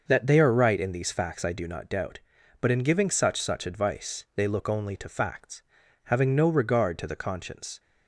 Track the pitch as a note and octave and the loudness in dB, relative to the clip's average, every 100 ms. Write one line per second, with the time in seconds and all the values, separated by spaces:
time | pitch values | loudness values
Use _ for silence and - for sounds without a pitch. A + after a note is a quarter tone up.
0 | - C3 C3 D3+ D3 A#2 A#2+ G2 F#2+ F2+ | 2 2 6 6 6 6 4 4 -2 -4
1 | E2+ - E2+ - F2 E2+ E2+ D#2+ - G2 | -6 -4 -6 -4 -6 -4 -8 -8 -6 -4
2 | - - _ _ _ _ A#2+ B2 B2+ E3+ | -4 -10 _ _ _ _ 0 2 2 2
3 | G3 - G#2+ - - F#2 - F#2+ G2+ D#2 | 2 2 0 0 -6 -4 -6 -2 -2 -2
4 | - - - - G2+ G#2 - G#2+ G2+ G2 | -10 -12 -8 -2 -2 -2 -2 -4 -4 -8
5 | - - G#2 - _ - _ _ _ _ | -10 -4 -4 -4 _ -20 _ _ _ _
6 | - B2 C3 C3+ E3 D#3 A2 A#2+ F#2+ E2 | -2 0 2 4 4 2 2 2 2 -2
7 | D#2 - - F2+ - - - - _ _ | -8 -6 -6 -8 -10 -14 -14 -16 _ _